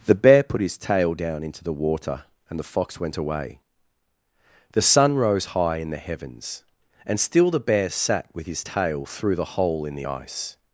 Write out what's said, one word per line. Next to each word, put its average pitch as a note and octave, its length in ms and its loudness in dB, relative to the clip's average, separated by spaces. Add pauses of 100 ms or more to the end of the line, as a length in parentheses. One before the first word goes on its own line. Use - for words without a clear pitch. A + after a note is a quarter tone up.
The G#2 100 6
bear C3+ 280 8
put A2+ 180 -4
his F2+ 160 -4
tail F2+ 360 0
down D#2+ 300 -4
into D#2 200 -10
the E2 100 -4
water, D2+ 500 -2 (260)
and E2 100 -8
the D#2 40 -8
fox - 360 -4
went D#2+ 180 -6
away. D2+ 420 -6 (1120)
The A2 80 2
sun C#3+ 340 6
rose G#2 320 0
high E2+ 300 -2
in D#2+ 120 -6
the D#2 80 -6
heavens, D2 680 -12 (420)
and G#2 140 -2
still F3 320 4
the D#3+ 100 0
bear G2+ 300 2
sat - 440 -2
with D#2+ 120 -8
his E2 180 -6
tail D#2 440 -2
through G2 320 -2
the E2+ 80 -2
hole D#2+ 400 0
in D2 100 -6
the C#2 120 -6
ice. - 520 -10 (160)